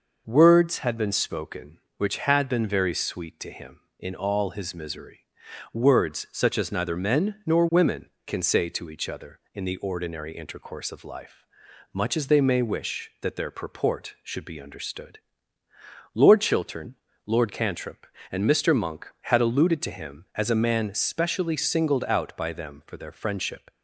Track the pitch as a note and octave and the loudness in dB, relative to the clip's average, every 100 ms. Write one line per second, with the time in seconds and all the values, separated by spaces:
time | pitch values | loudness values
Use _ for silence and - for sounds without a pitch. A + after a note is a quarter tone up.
0 | _ _ - B2 E3 E3+ E3+ - B2+ A2+ | _ _ 0 8 8 8 4 -2 -4 0
1 | G#2 - - D#2 D#2 - C#2+ E2 _ _ | 0 0 -4 -6 -8 -12 -14 -20 _ _
2 | G2 - - C#3+ C3+ B2 A2 G2 F#2 E2+ | -2 0 2 2 2 0 2 2 0 -2
3 | - - E2 _ E2+ - C2+ C2+ _ _ | -6 -8 -10 _ -14 -12 -16 -18 _ _
4 | F#2 F#2 G2 G#2 G2 G2+ F2 F2 D#2 D2 | -10 -4 -2 0 -2 -4 -8 -8 -10 -10
5 | D2 - _ _ - - - A#2 C3 B2 | -14 -20 _ _ -20 -18 -10 2 6 6
6 | E2+ - - - A#2+ - F#2+ F#2+ F2 E2+ | 4 -4 -12 0 0 0 -2 -2 -2 -2
7 | G2 C3 G3+ G3+ - E3 E3+ F3 D#3 D2 | 2 2 0 -4 0 2 4 4 4 0
8 | - _ - G2 E2+ G#2 E2+ - D#2+ D#2 | -8 _ -6 -4 0 0 0 -6 -10 -8
9 | - D2 D2 - _ G2+ F#2 F#2 G2 F2+ | -8 -8 -12 -18 _ -6 -4 -4 -4 -4
10 | E2+ E2 D#2 E2 D#2+ - - D#2 - D2 | -4 -6 -8 -10 -12 -14 -12 -10 -10 -12
11 | D2+ C2 C2 _ _ _ - - - F#2+ | -12 -12 -14 _ _ _ -20 -20 -10 -2
12 | G#2 D#3 C3+ D3+ C3+ B2+ A#2 F2 - - | -2 -2 4 4 6 2 2 -2 -4 -8
13 | - _ F#2+ - D#2 - E2 - C3 D2+ | -12 _ -6 -4 -8 -6 -10 -2 0 0
14 | - - - - D#2+ D#2 C#2+ C#2+ - - | -8 -18 -10 -10 -8 -12 -12 -12 -12 -12
15 | D2+ - _ _ _ _ _ - - - | -14 -20 _ _ _ _ _ -20 -20 -20
16 | - G#2+ D3 G#3+ - G#2+ F2 E2 F2 - | -10 6 8 8 6 0 0 -10 -12 -16
17 | _ _ - A2+ A2+ - A2 F#2 - - | _ _ 0 2 2 0 -2 -2 -10 -12
18 | - - - F#2+ G#2+ D3+ - C3+ E2+ D#2+ | -20 -20 -6 0 2 2 4 2 0 -6
19 | - _ - A#2+ A#2 B2+ E3+ D#3+ - G2 | -16 _ 0 2 4 2 2 0 -4 -8
20 | D2+ C#2+ - - G#2+ A2 A#2 A2+ G#2+ - | -10 -12 -10 -4 0 2 2 2 -2 -4
21 | - - E3+ - E3 D#3+ - E3 D#3+ C3+ | -6 -2 -4 -2 -4 -2 -2 0 2 0
22 | A#2+ G#2 D#2 - E2 E2 D#2 C#2+ - E2 | 2 0 -2 -6 -6 -4 -10 -12 -16 -12
23 | D#2 - G#2+ G2+ - - - _ | -12 -6 -4 -4 -6 -10 -18 _